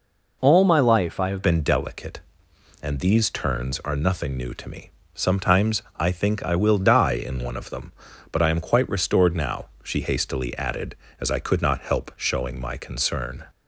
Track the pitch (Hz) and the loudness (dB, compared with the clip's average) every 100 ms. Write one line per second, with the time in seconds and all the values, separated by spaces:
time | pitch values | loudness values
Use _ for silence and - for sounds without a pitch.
0 | _ _ _ _ 131 170 196 156 123 113 | _ _ _ _ 6 6 6 6 6 4
1 | 87 - 95 98 92 82 76 69 - - | 2 -2 -2 0 2 2 2 0 0 -10
2 | - - - _ _ _ _ _ 73 69 | -12 -12 -18 _ _ _ _ _ -4 0
3 | 90 110 107 - 71 58 65 67 - 73 | 2 2 2 -2 -4 -2 -4 -6 -4 -2
4 | 85 92 71 65 62 - - - - _ | 0 -2 -4 -4 -6 -8 -12 -14 -16 _
5 | _ - - 95 92 92 107 107 - - | _ -4 -2 0 2 4 4 -2 -8 -4
6 | 87 87 104 107 - 87 107 104 95 123 | -2 0 -2 0 0 2 2 4 4 4
7 | 76 60 - 65 60 58 - - - - | 2 -2 -4 -4 -4 -6 -8 -10 -10 -18
8 | - - - 80 80 82 - 123 - 95 | -20 -20 -6 0 2 0 2 0 2 -2
9 | - 101 90 80 65 50 - - - 73 | 0 4 4 2 -4 -6 -12 -16 -6 -4
10 | 69 65 - 67 62 - 65 - - - | -2 -4 -2 -4 -4 -4 -6 -6 -10 -12
11 | - _ - 67 - 87 76 67 - 65 | -20 _ -4 -4 0 0 2 -2 0 -2
12 | - - - 65 64 62 60 - - 58 | -2 -8 -4 -4 -4 -6 -8 -8 -10 -6
13 | - 69 60 65 - _ | -4 -4 -6 -10 -16 _